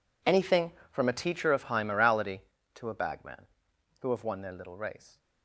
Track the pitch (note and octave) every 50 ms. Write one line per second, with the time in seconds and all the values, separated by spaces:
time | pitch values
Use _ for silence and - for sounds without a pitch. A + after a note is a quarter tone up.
0 | _ _ _ _ _ D#3 F3+ F#3+ F#3 - F#3+ F3 E3+ F3 - - - _ _ -
1 | B2+ B2 B2 - - F3 E3+ - - D#3+ C#3+ C3 - - A#2+ A2 G#2+ G#2+ G#2 G2+
2 | A2+ A#2 A2+ G#2+ G#2 G2 F#2+ F#2+ _ _ _ _ _ _ _ - - A2+ G#2 -
3 | F#2 D#2+ C#2+ C#2 - C#2+ B1 - - _ _ _ _ _ _ _ _ _ _ _
4 | - C3 A#2+ G#2+ - A2+ G2+ F#2+ G2 F#2+ F2+ F2+ F2+ F2+ F2 G2 G#2+ G2+ - -
5 | - - - _ _ _ _ _